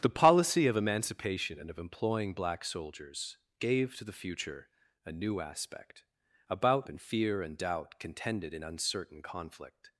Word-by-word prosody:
The 130 - +5
policy 165 +4 +8
of 125 -4 +5
emancipation 105 -6 0
and 80 - -12
of 85 - -11
employing 100 +4 -2
black 85 -2 -3
soldiers 70 -2 -6 0.2
gave 130 +2 +2
to - - -9
the 105 - -10
future 90 -3 -7 0.4
a 80 - -9
new 100 +5 -2
aspect, - - -8 0.4
about 130 +5 +4
and - - -12
fear 110 -4 0
and 75 -2 -8
doubt 85 -3 -4
contended 110 -8 -5
in 80 -1 -8
uncertain 80 -1 -3
conflict. 85 -2 -12
100 Hz, 150 wpm, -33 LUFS, 85-115 Hz, 0.4 s, policy